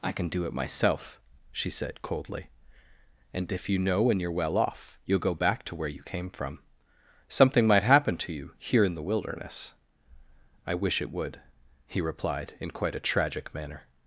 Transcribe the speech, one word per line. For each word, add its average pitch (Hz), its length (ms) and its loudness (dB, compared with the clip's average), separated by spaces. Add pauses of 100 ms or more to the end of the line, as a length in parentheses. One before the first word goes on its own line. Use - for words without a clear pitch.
"I 87 80 -2
can 87 180 -2
do 87 160 0
it 71 80 -4
myself," - 640 0 (320)
she - 200 -4
said - 320 -4
coldly; - 480 -6 (840)
"and 90 160 -4
if - 180 -4
you 98 100 2
know 95 240 2
when 113 180 4
you're 87 100 -2
well 85 260 0
off - 480 0
you'll 95 140 2
go 90 160 0
back 90 300 0
to - 100 -8
where 80 140 -2
you 76 160 -8
came 90 260 -6
from. 71 300 -8 (680)
Something 131 380 6
might 104 160 8
happen 123 360 4
to - 140 -6
you 71 260 -8
here 113 260 4
in 92 100 2
the 80 80 -6
wilderness." - 720 -4 (920)
"I 87 80 -2
wish 90 280 0
it - 80 -6
would," 82 300 -6 (480)
he 101 120 -2
replied 78 600 -2
in 90 100 -6
quite 82 240 -4
a - 60 -4
tragic 78 520 -2
manner. 73 360 -10 (180)